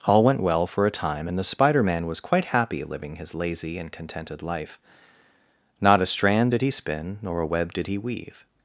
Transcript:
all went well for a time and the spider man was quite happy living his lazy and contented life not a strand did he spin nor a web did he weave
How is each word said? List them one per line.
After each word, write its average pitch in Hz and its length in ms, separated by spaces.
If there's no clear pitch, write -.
all 107 180
went 131 180
well 85 240
for 101 220
a 104 40
time 78 360
and 90 120
the 95 60
spider 143 380
man 85 240
was 80 140
quite 180 260
happy 85 380
living 73 320
his 80 180
lazy 85 440
and 82 140
contented 80 500
life 80 380
not 101 220
a 90 40
strand 110 460
did 123 120
he 135 80
spin 87 540
nor 87 180
a 82 80
web 82 240
did 90 160
he 98 100
weave - 480